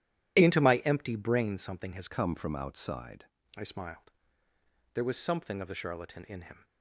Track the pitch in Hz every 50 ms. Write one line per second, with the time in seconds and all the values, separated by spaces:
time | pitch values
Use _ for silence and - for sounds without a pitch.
0 | _ _ _ _ _ _ _ 196 175 170 - 160 143 131 123 123 - 151 147 143
1 | - - 113 107 101 117 120 123 117 104 98 92 - - 95 87 - 92 87 95
2 | 90 - - - 107 90 82 - - 80 76 69 69 69 - - - - 76 62
3 | 60 60 50 - - _ _ _ _ _ - 101 107 - - 98 92 85 82 -
4 | _ - _ _ _ _ _ _ _ _ _ _ _ _ _ _ _ _ _ 120
5 | 120 123 127 - - - 170 170 - - 104 98 95 90 98 - - 90 87 85
6 | 85 - - 87 87 - 101 90 87 - - - _ _ _ _